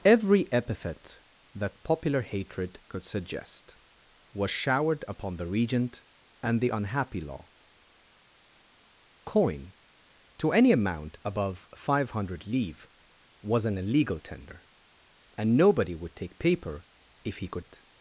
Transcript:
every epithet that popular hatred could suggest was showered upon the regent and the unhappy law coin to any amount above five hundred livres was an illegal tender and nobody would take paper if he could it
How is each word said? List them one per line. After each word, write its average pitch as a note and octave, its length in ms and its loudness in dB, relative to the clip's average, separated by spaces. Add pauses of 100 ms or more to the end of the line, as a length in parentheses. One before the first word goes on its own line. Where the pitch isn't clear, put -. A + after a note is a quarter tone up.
every G3+ 480 6
epithet - 680 -2 (340)
that G2+ 300 -6
popular C#3+ 400 0
hatred F#2+ 640 -6
could F#2 160 -8
suggest - 720 -8 (580)
was G2+ 160 0
showered D3 580 0
upon G2 280 -6
the E2+ 100 -4
regent A#2+ 580 -2 (380)
and A#2 180 0
the B2 120 2
unhappy G#2+ 500 -4
law C#2+ 280 -12 (1800)
coin F#2 480 0 (680)
to D#3 140 2
any A#3+ 180 8
amount F2+ 520 0
above G2 520 -4
five C#3 360 0
hundred F#2 360 -4
livres G#2+ 400 -4 (560)
was A2 240 0
an G2+ 100 0
illegal G2+ 420 0
tender - 460 -14 (720)
and A2 180 2
nobody C#3 380 4
would E2 220 -10
take - 240 -12
paper A#2 480 -2 (360)
if G#2+ 140 -6
he F#2 100 -8
could F2 180 -8
it - 220 -16 (200)